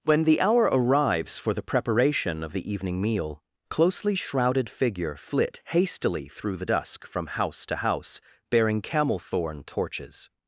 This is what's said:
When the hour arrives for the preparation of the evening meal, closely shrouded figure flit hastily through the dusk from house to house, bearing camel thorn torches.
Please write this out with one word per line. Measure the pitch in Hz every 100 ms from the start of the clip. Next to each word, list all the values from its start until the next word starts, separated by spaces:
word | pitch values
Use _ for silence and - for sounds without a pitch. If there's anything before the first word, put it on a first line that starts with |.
When | - 151
the | 156 156
hour | 196 240
arrives | 220 131 123 143 135 85 80 -
for | -
the | 101
preparation | - 127 120 113 139 143 - 80
of | 80
the | 90 -
evening | 101 95 90
meal, | 107 107 78 73 _ _ _
closely | - 175 - 208
shrouded | 190 - 135 123 131 117
figure | - 127 90 82
flit | 71 - 139 101 -
hastily | - 170 190 - 110 82 71
through | - 107 92
the |
dusk | 92 98 - -
from | - 90 82
house | - 92 - -
to |
house, | 82 113 78 - - _ _ _
bearing | 117 110 107
camel | - 156 147 98
thorn | - 92 82 76
torches. | - - 87 - 69 - - _